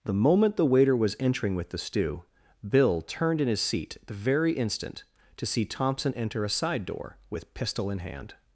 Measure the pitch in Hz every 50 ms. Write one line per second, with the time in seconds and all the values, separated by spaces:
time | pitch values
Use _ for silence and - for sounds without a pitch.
0 | _ - 98 101 110 143 175 202 220 214 208 - 170 135 127 131 135 135 131 120
1 | 110 104 - - 127 127 127 - - 101 95 90 85 - - 87 - - - 107
2 | 90 76 76 85 - _ _ _ _ _ _ _ - 101 117 135 139 110 87 82
3 | - - - - 165 165 165 151 143 123 110 98 - - - 90 - - - -
4 | - - - 101 101 131 135 151 160 165 - - 120 104 - - - - - -
5 | - _ _ _ _ _ - - 117 - - 120 107 - - - 135 135 131 -
6 | - 139 123 - 117 107 - 113 107 104 - - 160 165 165 123 92 - 85 -
7 | - - - - - _ - 82 - _ _ - 123 - - - 101 98 98 92
8 | 87 95 - 69 107 104 - _ _ _ _